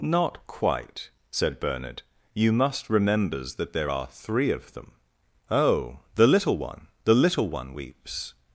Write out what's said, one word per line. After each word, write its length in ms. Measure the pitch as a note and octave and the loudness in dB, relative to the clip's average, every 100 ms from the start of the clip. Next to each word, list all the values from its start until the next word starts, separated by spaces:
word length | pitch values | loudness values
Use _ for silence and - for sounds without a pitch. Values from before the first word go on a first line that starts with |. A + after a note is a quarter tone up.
"Not 440 | D3 E3+ F3 - - | 0 0 0 -4 -18
quite," 640 | - G2 B1 - - - _ _ | -2 0 0 -6 -16 -18 _ _
said 300 | - E2 C2 | -2 -2 -2
Bernard. 420 | D2 B1+ B1+ B1 _ _ _ | -6 -4 -8 -14 _ _ _
"You 180 | G#2+ A2 | 0 2
must 380 | A2+ C#3 C3+ - | 4 2 -2 0
remembers 640 | A2 G2+ G#2+ F#2+ D2 B1+ | 2 4 2 0 -4 -8
that 180 | - E2+ | -6 -4
there 180 | E2 D2 | -2 -2
are 180 | C2+ C2 | -4 -6
three 440 | - - A2+ C#3 | -14 -4 -2 0
of 220 | C#2 - | -2 -6
them." 200 | - - _ _ _ _ _ _ | -16 -18 _ _ _ _ _ _
"Oh, 480 | A#2+ D3 E2+ B1 B1+ _ | 0 2 0 -2 -14 _
the 120 | - A#2+ | 4 6
little 300 | F#3+ F3 F2+ | 6 2 -2
one 300 | B1 - - _ | -4 -10 -20 _
the 100 | - | 2
little 340 | A#2 F3 E3 G2 | 4 4 2 -2
one 260 | D2 C2 | -4 -8
weeps." 640 | C#2+ B1+ - - - - _ _ | -10 -12 -14 -14 -12 -12 _ _